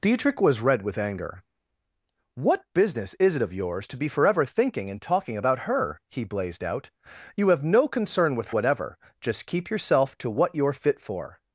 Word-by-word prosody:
Dietrich 245 +5 +2
was 135 - +4
red 130 -2 +3
with 105 0 -5
anger. 95 -2 -5 0.9
"What - - +1
business 165 - +1
is 190 -3 +5
it 135 - +1
of - - -4
yours 95 +1 -5
to 135 - -11
be 150 - -2
forever 150 +8 +3
thinking 230 - -1
and 100 +2 -10
talking 175 - -1
about 130 - 0
her?" 260 +2 -1
he 125 - -6
blazed 90 -5 -6
out. - - -5 0.5
"You 200 -2 +3
have 170 -5 +4
no 225 - +5
concern 190 - +1
with 115 - -4
whatever; - - 0 0.2
just - - -2
keep 175 +3 -4
yourself 135 -10 +2
to 125 - -5
what 170 +10 +1
you're 145 -1 +1
fit 430 -1 0
for." - - -9
145 Hz, 185 wpm, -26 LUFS, -, 0.9 s, is